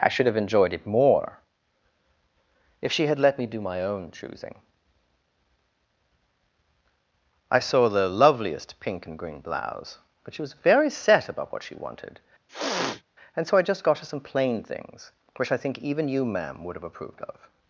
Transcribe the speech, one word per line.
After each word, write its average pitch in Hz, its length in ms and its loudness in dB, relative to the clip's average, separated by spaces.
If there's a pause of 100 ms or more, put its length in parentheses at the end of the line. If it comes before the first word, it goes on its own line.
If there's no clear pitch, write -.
I - 80 2
should 127 160 0
have 110 120 4
enjoyed 98 360 4
it 82 140 -10
more 113 520 2 (1400)
if - 100 -4
she - 120 0
had 147 160 2
let 139 180 6
me 127 80 -2
do 110 160 -8
my 92 220 -4
own 95 280 -4
choosing - 440 -14 (3000)
I 127 80 6
saw 123 300 2
the 98 200 2
loveliest 107 680 2
pink 92 260 -8
and 80 140 -12
green 78 220 -10
blouse - 580 -8 (240)
but - 100 -16
she - 80 -10
was 143 220 -10
very 269 260 6
set - 400 4
about - 220 -8
what - 120 -8
she - 100 -14
wanted, - 460 -12 (1160)
and 165 120 -4
so 202 100 4
I 185 60 6
just 190 200 -2
got 151 160 4
her - 60 -16
some 143 160 -8
plain 123 420 0
things - 480 -14 (260)
which - 140 -2
I 131 60 2
think 123 220 -6
even 143 300 -2
you, 135 160 0
ma'am, 82 380 -6
would 87 120 -8
have 82 80 -10
approved - 400 -14
of. - 260 -16 (220)